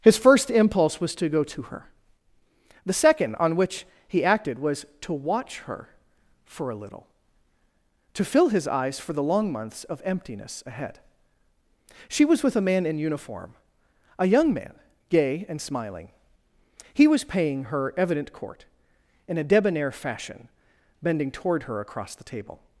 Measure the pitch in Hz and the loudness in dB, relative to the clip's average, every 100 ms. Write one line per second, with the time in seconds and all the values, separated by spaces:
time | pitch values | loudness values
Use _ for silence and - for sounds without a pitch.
0 | 220 214 254 269 - 226 214 202 156 - | 8 8 6 6 4 4 4 4 2 0
1 | 170 - 165 156 147 - 123 - - _ | -6 -2 -2 0 -2 -8 -12 -14 -16 _
2 | _ _ _ _ _ _ _ - - 190 | _ _ _ _ _ _ _ -12 -6 4
3 | 311 311 - 220 165 165 185 - - _ | 4 4 -2 0 0 0 -2 -2 -16 _
4 | _ 180 160 214 156 120 147 143 - _ | _ 0 2 2 0 -6 -4 -6 -10 _
5 | - 151 143 220 - - - - - _ | -8 -6 -4 -4 -6 -16 -12 -14 -14 _
6 | _ _ _ _ _ - 135 107 101 95 | _ _ _ _ _ -10 -8 -8 -14 -18
7 | _ _ _ _ _ _ _ _ _ _ | _ _ _ _ _ _ _ _ _ _
8 | _ - 196 277 339 208 143 135 131 139 | _ -6 0 2 4 2 -2 -4 -4 -6
9 | - 147 143 196 214 117 110 - - 151 | -8 -4 -2 -2 -2 -6 -10 -14 -12 -10
10 | 190 185 - 104 107 - - 117 107 - | -6 -6 -8 -14 -14 -16 -16 -12 -12 -14
11 | _ _ _ _ _ _ _ _ _ - | _ _ _ _ _ _ _ _ _ -20
12 | - - 294 330 269 226 190 185 165 156 | -10 4 6 6 4 2 2 2 0 -2
13 | 156 151 - 98 - - _ _ _ _ | -4 -4 -8 -14 -14 -20 _ _ _ _
14 | _ - 185 240 320 147 - - _ _ | _ -2 4 4 4 0 -6 -20 _ _
15 | _ 165 139 151 202 156 - 135 110 87 | _ 2 2 -2 -8 -12 -8 -8 -8 -12
16 | 95 _ _ _ _ _ _ - - - | -16 _ _ _ _ _ _ -20 -8 4
17 | 302 302 - 190 156 135 127 147 135 - | 6 6 0 -2 0 -2 -4 -4 -4 -2
18 | 180 147 - - - - - _ _ _ | 0 0 -4 -12 -16 -16 -20 _ _ _
19 | _ _ - 170 147 208 202 160 139 - | _ _ -8 -6 2 4 4 -2 -4 -6
20 | 143 110 - - 120 _ _ _ _ _ | -10 -8 -12 -16 -20 _ _ _ _ _
21 | 165 160 139 - 185 165 - 107 107 - | -4 -2 -4 -4 -2 -2 -4 -8 -8 -10
22 | 95 - - 117 98 82 _ _ | -12 -14 -12 -12 -12 -18 _ _